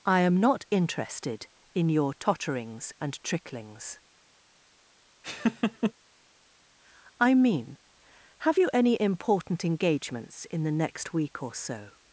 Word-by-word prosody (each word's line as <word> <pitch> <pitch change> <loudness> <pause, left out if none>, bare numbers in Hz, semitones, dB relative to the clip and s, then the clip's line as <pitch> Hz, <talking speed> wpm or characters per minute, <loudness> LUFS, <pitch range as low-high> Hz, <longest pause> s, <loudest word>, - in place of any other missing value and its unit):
I 185 -2 +5
am 180 0 +5
not 245 +9 +4
interested 180 -5 -2 0.3
in 175 -3 +2
your 155 -3 +2
totterings 125 - -3
and 145 -3 -6
tricklings. 115 - -7 3.2
I 245 +2 +6
mean, 255 -2 +3 0.6
have 320 +3 +3
you 375 -1 +6
any 245 -2 +5
important 195 -2 0
engagements 155 -8 -2
in 165 -2 -4
the 155 - -1
next 155 +1 -3
week 150 -4 -3
or 120 -3 -9
so?' 105 -5 -8
165 Hz, 110 wpm, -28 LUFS, 140-200 Hz, 3.2 s, I